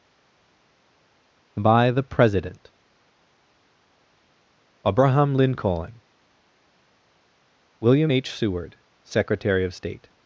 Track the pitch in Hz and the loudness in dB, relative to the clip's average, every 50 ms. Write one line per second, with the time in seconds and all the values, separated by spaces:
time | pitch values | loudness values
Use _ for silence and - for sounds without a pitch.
0 | _ _ _ _ _ _ _ _ _ _ _ _ _ _ _ _ _ _ _ _ | _ _ _ _ _ _ _ _ _ _ _ _ _ _ _ _ _ _ _ _
1 | _ _ _ _ _ _ _ _ _ _ _ - 104 107 113 117 120 127 120 131 | _ _ _ _ _ _ _ _ _ _ _ 0 2 4 4 4 4 2 0 -2
2 | 135 _ - - 123 113 101 92 85 92 98 - _ _ _ _ _ _ _ _ | -6 _ 2 2 2 4 4 -2 -4 -6 -16 -16 _ _ _ _ _ _ _ _
3 | _ _ _ _ _ _ _ _ _ _ _ _ _ _ _ _ _ _ _ _ | _ _ _ _ _ _ _ _ _ _ _ _ _ _ _ _ _ _ _ _
4 | _ _ _ _ _ _ _ _ _ _ _ _ _ _ _ _ _ 101 95 113 | _ _ _ _ _ _ _ _ _ _ _ _ _ _ _ _ _ -2 2 2
5 | 135 139 127 147 147 143 135 131 131 131 127 - - 101 87 82 85 98 113 - | 2 2 4 2 0 0 2 0 0 0 0 -2 -4 -4 -4 -4 -6 -12 -16 -20
6 | _ _ _ _ _ _ _ _ _ _ _ _ _ _ _ _ _ _ _ _ | _ _ _ _ _ _ _ _ _ _ _ _ _ _ _ _ _ _ _ _
7 | _ _ _ _ _ _ _ _ _ _ _ _ _ _ _ _ 113 117 131 147 | _ _ _ _ _ _ _ _ _ _ _ _ _ _ _ _ 2 2 4 4
8 | 160 156 131 131 131 - - - 120 104 92 87 82 76 - _ _ _ _ _ | 2 0 0 -2 -2 -6 -6 -4 -4 -4 -4 -6 -10 -12 -18 _ _ _ _ _
9 | _ - - 110 101 - 107 98 - 107 95 95 92 90 92 - - 101 101 - | _ -4 -2 -2 0 0 -4 -2 0 0 0 0 0 -4 -6 -10 -12 -12 -12 -12
10 | - _ _ _ _ | -18 _ _ _ _